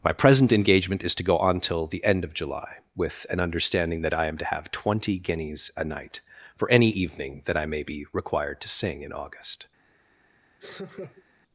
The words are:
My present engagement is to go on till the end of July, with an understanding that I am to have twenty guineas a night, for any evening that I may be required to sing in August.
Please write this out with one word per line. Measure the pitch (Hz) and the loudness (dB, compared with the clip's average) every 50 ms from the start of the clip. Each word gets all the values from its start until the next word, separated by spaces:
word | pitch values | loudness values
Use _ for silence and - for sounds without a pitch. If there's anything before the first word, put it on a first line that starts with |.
| - | 0
My | 82 82 | 0 2
present | - - 135 139 131 135 113 | 6 8 8 8 8 6 6
engagement | 117 104 101 101 95 95 90 90 98 92 - | 6 4 6 6 6 6 6 2 -4 -2 -2
is | 90 - | -2 -2
to | - 87 | 0 2
go | 92 87 | 2 2
on | 82 92 92 90 90 | 4 4 2 2 2
till | - - 87 82 80 | 0 -2 -2 -2 -2
the | 78 87 - - | -4 -6 -2 2
end | 104 98 92 87 | 2 2 2 0
of | 80 - | -4 -6
July, | - 82 71 69 71 - - - - _ _ _ | -8 -6 -6 -6 -8 -10 -12 -18 -20 _ _ _
with | - 87 82 - - - - | -4 -4 -4 -4 -8 -8 -6
an | - 90 | -2 -2
understanding | 90 85 82 82 - - - 92 85 82 82 82 | -2 0 0 -2 0 0 2 0 0 0 -2 -2
that | 82 78 80 | -2 -2 0
I | 80 80 | 0 0
am | 78 78 78 | -2 -2 -6
to | 85 | -4
have | - 76 78 - - | -4 -4 -6 -6 -10
twenty | - - - 107 104 110 - - 98 87 | -12 -4 -2 0 0 0 0 -2 -4 -2
guineas | 87 - 85 80 80 76 76 76 - - _ | -2 -4 -4 -4 -4 -6 -4 -4 -4 -4 _
a | - 90 | -6 -6
night, | 78 73 69 69 - - - _ _ - - - - _ | -6 -6 -8 -10 -14 -16 -18 _ _ -20 -20 -20 -20 _
for | - 104 - | -4 2 4
any | 120 120 117 113 | 6 6 6 6
evening | 104 98 90 78 - - 71 67 69 71 - | 4 0 -2 -2 -4 -8 -10 -10 -10 -8 -4
that | - 85 80 | -2 -2 0
I | 78 | 0
may | 78 76 76 | -2 -4 -4
be | 71 - 78 73 71 - - | -6 -6 -8 -10 -10 -6 -6
required | 90 - - - 76 73 71 73 - | -6 -4 -2 -2 -2 -2 -4 -8 -8
to | - - | -4 0
sing | - - - 95 69 71 | 0 0 0 -2 -4 -6
in | 73 - | -12 -12
August. | - - 73 73 - - - - - _ - _ _ _ _ _ _ _ _ _ _ _ _ _ _ _ _ _ _ _ - - - - 196 - - - 190 - _ 190 _ _ _ _ _ _ | -10 -12 -12 -14 -16 -16 -14 -14 -14 _ -18 _ _ _ _ _ _ _ _ _ _ _ _ _ _ _ _ _ _ _ -18 -18 -14 -14 -14 -14 -12 -14 -14 -14 _ -20 _ _ _ _ _ _